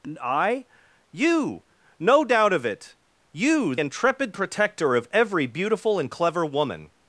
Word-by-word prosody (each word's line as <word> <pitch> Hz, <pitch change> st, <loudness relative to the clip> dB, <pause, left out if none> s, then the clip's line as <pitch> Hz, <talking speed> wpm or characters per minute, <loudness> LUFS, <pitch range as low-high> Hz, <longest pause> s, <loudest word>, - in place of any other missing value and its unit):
"I?" 250 Hz, +3 st, -1 dB, 0.5 s
"You; 325 Hz, 0 st, 0 dB, 0.4 s
no 295 Hz, +2 st, +5 dB
doubt 220 Hz, -6 st, +4 dB
of -, -, -1 dB
it. -, -, -7 dB, 0.4 s
You; 295 Hz, -, +1 dB
intrepid 245 Hz, -, 0 dB
protector 200 Hz, -6 st, -1 dB
of 120 Hz, 0 st, 0 dB
every 200 Hz, -, +2 dB
beautiful 210 Hz, -, -1 dB
and 130 Hz, -, -4 dB
clever 170 Hz, -1 st, -1 dB
woman." 130 Hz, -, -4 dB
205 Hz, 125 wpm, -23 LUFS, 150-250 Hz, 0.5 s, no